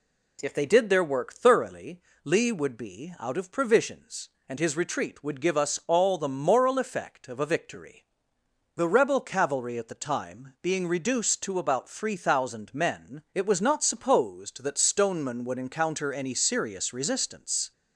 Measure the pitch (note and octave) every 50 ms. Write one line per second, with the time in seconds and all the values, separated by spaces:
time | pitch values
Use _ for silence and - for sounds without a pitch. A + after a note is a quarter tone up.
0 | _ _ _ _ _ _ _ - - C3+ - D3+ C#3+ C3 G3 B3+ A#3 G3 F#3+ F#3
1 | F3+ D3 C#3 B2+ A#2 - - - - B3 A#3 E3 A2+ F#2+ F2+ F2 F2+ C3 F3+ -
2 | _ _ _ _ _ C#3+ D#3+ G#3+ A#3+ A#3+ A3+ D#3+ C#3+ C#3 A#2+ A2 A#2+ G#2 - G#2
3 | D3 F3+ F3 - A2+ B2 B2+ F3+ F#3 - - - C4+ G#3+ A3+ F#3 - - G#2 C#2+
4 | _ _ - - - _ _ _ _ - C3+ B2+ D#3+ E3+ C3+ D#3+ F3 - - C#4+
5 | A3+ B2+ - - - D3 D3 C3 C3 F3 D3+ D3 D3 - - - _ - E3+ F3
6 | F#3 G3 F#3 D#3+ D3+ C#3 C3 C3+ C#3+ E3 G#3 B3 B3+ C4 C4+ C4 B3 - - -
7 | - - _ - - - B2 A#2 D3 D3 E3 - - - - F#2+ D#2+ D2 - -
8 | _ _ _ _ _ _ _ _ _ _ _ _ _ _ _ - E3+ E3+ F3+ B3
9 | C#4 B3+ C#4+ B3+ - - - F#3+ F3+ C#3+ C#3+ C3 A#2+ A#2+ A#2+ A#2 A2+ - A#2+ _
10 | - D3+ C#3+ A#2 F#2+ E2+ F2+ A2 C3+ C#3 _ _ - F3 F#3 F#3+ F3+ E3+ F3 F3+
11 | D3+ A3+ C4+ A#3+ G3+ - - - - - F#3+ F3+ E3 D3+ C3+ A#2+ - - - -
12 | - A3 G#3 F3 - F3 D3+ C3+ C3 B2 A2+ A2 G#2 - - C#3 E3+ D#3+ A2+ E2+
13 | E2 - B2 D3+ _ _ _ F#3 F#3 G3+ G3+ D#3+ G3 C4 D4+ D4 - - B3+ A3+
14 | - B3 C4 F3+ B2+ G2+ F2+ F2+ G2 - _ - B2 C#3 - - - - - -
15 | G3+ G3 F#3 E3 C#3+ B2+ A#2+ A#2+ B2 B2 B2+ B2+ B2+ B2+ - D#3+ D#3+ D#3+ D#3 -
16 | D3+ C#3+ C3 C#3+ C3+ C3 B2 - - - B3 B3 E3+ A2+ G2 F2+ - - - B2
17 | C#3 F3+ C4 B3+ - - - - _ - - - - - _ _ _ _ _